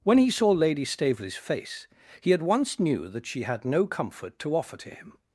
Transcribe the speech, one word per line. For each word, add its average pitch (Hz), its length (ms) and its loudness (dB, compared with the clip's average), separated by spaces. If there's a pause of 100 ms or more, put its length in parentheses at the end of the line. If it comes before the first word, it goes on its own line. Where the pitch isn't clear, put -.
When 220 140 6
he 254 140 6
saw 220 180 2
Lady 156 360 2
Staveley's 107 520 -2
face - 500 -8 (340)
he 180 120 4
at 175 80 2
once 214 380 0
knew 123 280 0
that 107 180 -10
she 123 180 -8
had 113 200 -4
no 151 240 2
comfort 101 540 -8
to 151 160 -4
offer 156 220 -4
to - 160 -18
him. - 280 -20 (160)